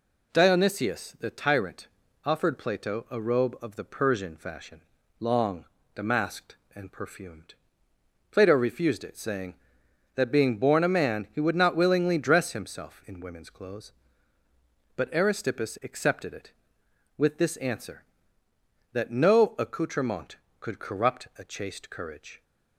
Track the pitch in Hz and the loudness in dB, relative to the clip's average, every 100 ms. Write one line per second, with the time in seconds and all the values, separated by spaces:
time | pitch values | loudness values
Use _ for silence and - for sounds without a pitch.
0 | _ _ _ 160 185 180 190 - 113 82 | _ _ _ 4 6 6 4 0 -4 -4
1 | - - 113 - 143 143 92 - - _ | -14 -10 -10 -4 0 0 0 -12 -20 _
2 | _ _ 139 156 180 131 123 104 107 107 | _ _ -4 0 0 -2 -6 -6 -4 -6
3 | - 120 110 123 127 - 113 101 - - | -8 -6 0 0 0 -4 -12 -12 -14 -2
4 | 135 113 92 78 90 80 - 78 _ _ | 0 0 -4 -10 -12 -12 -16 -20 _ _
5 | _ _ 117 120 110 87 - _ _ - | _ _ 0 2 2 -4 -14 _ _ -8
6 | 104 120 98 - _ - _ 101 95 - | -2 -2 -2 -10 _ -20 _ -18 -16 -12
7 | 98 - 95 80 - _ _ _ _ _ | -14 -12 -16 -16 -20 _ _ _ _ _
8 | _ _ _ - 202 143 120 - 165 110 | _ _ _ 4 6 6 4 0 0 0
9 | 90 - 113 98 92 - _ _ _ _ | -6 -10 -8 -6 -8 -14 _ _ _ _
10 | _ - 123 147 135 107 135 156 175 185 | _ -2 2 4 4 2 4 4 4 2
11 | 135 107 98 - 156 170 180 165 180 180 | 0 -2 -6 -2 -2 2 2 4 2 2
12 | 175 170 127 170 165 107 95 - 78 - | 2 0 4 4 4 -8 -10 -12 -14 -16
13 | - 90 90 85 80 _ 92 101 - _ | -16 -12 -12 -14 -18 _ -14 -14 -18 _
14 | _ _ _ _ _ _ _ _ _ - | _ _ _ _ _ _ _ _ _ -4
15 | 127 156 202 202 135 123 110 - 127 - | -2 2 2 2 -4 -2 -6 -8 -14 -2
16 | 151 - 87 80 - _ _ _ _ _ | 0 0 -8 -12 -18 _ _ _ _ _
17 | _ - 147 147 170 - 131 107 - 80 | _ 0 0 2 -4 -2 -6 -6 -10 -18
18 | _ _ _ _ _ _ _ _ _ 120 | _ _ _ _ _ _ _ _ _ -4
19 | 113 117 170 226 214 - 113 - 160 - | -2 2 6 6 4 2 -6 -4 -4 -2
20 | 127 92 73 - _ _ - 98 - 98 | -4 -4 -8 -20 _ _ -12 -10 -10 0
21 | 120 - - - 95 - 98 - - - | 0 -2 -20 -20 -16 -10 -10 -10 -16 -12
22 | 82 76 - - _ _ _ | -12 -12 -20 -20 _ _ _